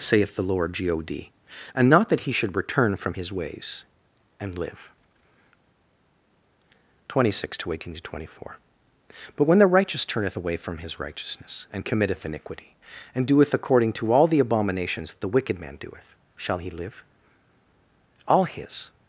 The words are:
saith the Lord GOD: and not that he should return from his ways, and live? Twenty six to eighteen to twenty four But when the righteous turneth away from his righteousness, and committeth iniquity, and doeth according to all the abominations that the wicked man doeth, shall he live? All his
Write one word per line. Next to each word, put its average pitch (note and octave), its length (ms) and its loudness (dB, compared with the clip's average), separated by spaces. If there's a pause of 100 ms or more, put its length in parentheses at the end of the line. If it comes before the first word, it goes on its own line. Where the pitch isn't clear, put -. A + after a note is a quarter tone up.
saith G#2 340 2
the G#2+ 60 -4
Lord F#2 360 -2
GOD: E2 520 -4 (460)
and B2+ 160 6
not F3 200 6
that - 120 0
he C3+ 100 -6
should G2 240 -4
return G2+ 400 0
from - 180 -6
his F#2 200 -8
ways, - 520 -10 (560)
and F#2 180 -8
live? - 340 -10 (2250)
Twenty A#2 340 2
six - 160 -8
to F2 140 -6
eighteen E2 220 -8
to D#2+ 80 -14
twenty D#2+ 340 -12
four - 240 -18 (760)
But D3 120 4
when F3 100 8
the G#3 80 10
righteous F#3 400 2
turneth G#2 320 -2
away E2+ 220 -2
from E2 220 -8
his E2 200 -12
righteousness, - 720 -12
and G2 140 -8
committeth G2+ 400 0
iniquity, - 500 -10 (380)
and C3 120 -2
doeth C#3+ 280 6
according A#2 400 2
to A2 180 -2
all C#3+ 160 6
the D#3+ 120 2
abominations G2 720 0
that - 100 -14
the G2+ 60 -4
wicked G#2+ 320 0
man C#2+ 200 -14
doeth, - 360 -18 (200)
shall - 220 -4
he F2 120 -8
live? E2+ 360 -12 (1200)
All F3 160 6
his - 460 -8 (200)